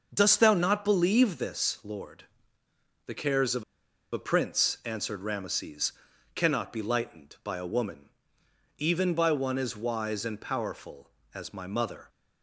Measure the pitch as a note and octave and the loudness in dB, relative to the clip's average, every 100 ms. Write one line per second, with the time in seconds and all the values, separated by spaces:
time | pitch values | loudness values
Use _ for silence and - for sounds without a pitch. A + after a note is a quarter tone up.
0 | _ G3 G3+ - A3 G3 F3+ G3+ G3+ G3 | _ 2 4 8 6 6 2 0 2 2
1 | F3+ A3+ A#3+ E3+ G#2 - - - G2+ G#2 | 4 6 4 2 -6 -2 -4 -4 -8 -8
2 | D#2 D#2 - _ _ _ _ _ _ _ | -8 -14 -20 _ _ _ _ _ _ _
3 | - A2 D3 C3+ C3 B2 G#2+ _ _ _ | -12 -4 0 2 2 -2 -6 _ _ _
4 | _ A2+ - F3 A2 - - - A#2 A2 | _ -8 2 2 2 0 0 -2 -6 -4
5 | - G2 G#2 G#2 F#2+ - E2+ D2+ - - | -4 -4 -4 -4 -4 -6 -6 -6 -6 -6
6 | - _ _ - E3+ C3 G2 A2+ G#2 A#2+ | -20 _ _ 0 2 2 -2 -4 0 0
7 | A#2 E2+ D2 - G#2 F2+ F2+ A2+ G#2 D2 | -2 -12 -20 -10 -6 -4 -2 -2 -2 -6
8 | C#2+ _ _ _ _ _ _ _ D#3 E3+ | -18 _ _ _ _ _ _ _ 0 2
9 | F#3 D#3+ E3 D3 C3 C3 B2 G#2 A#2 A#2 | 2 2 2 2 0 0 -2 -4 -4 -2
10 | A2 G#2+ A2 G#2+ - C3 G#2+ F2 E2+ C#2+ | -2 -2 -4 -6 -4 -2 -2 -6 -12 -14
11 | - _ _ G2 F2 G2 F#2 G#2+ A#2 E2 | -18 _ _ -12 -10 -8 -4 -2 -2 -4
12 | - _ _ _ | -16 _ _ _